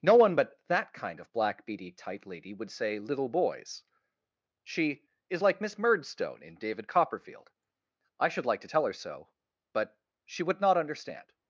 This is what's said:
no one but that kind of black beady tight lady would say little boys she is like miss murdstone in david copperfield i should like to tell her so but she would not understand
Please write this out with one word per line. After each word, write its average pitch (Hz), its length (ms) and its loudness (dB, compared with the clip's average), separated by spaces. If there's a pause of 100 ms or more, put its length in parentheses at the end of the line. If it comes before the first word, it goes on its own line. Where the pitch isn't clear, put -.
no 190 140 8
one 214 200 10
but 147 340 2
that 170 260 0
kind 85 260 -8
of - 140 -20
black 107 340 -2
beady 92 240 -10
tight 95 360 -12
lady 92 280 -12
would 104 160 -10
say 107 300 -4
little 131 280 -4
boys 117 560 -4 (800)
she 151 460 -4 (200)
is 180 140 -4
like 185 200 2
miss 208 180 -8
murdstone 151 640 -2
in 82 140 -20
david 110 320 -6
copperfield - 640 -2 (680)
i - 80 2
should 147 180 -4
like 107 160 0
to 98 60 -20
tell 156 180 0
her 101 60 -2
so 76 380 -12 (420)
but - 280 -4 (240)
she - 180 -10
would 185 180 -2
not 190 160 4
understand 151 560 -6 (180)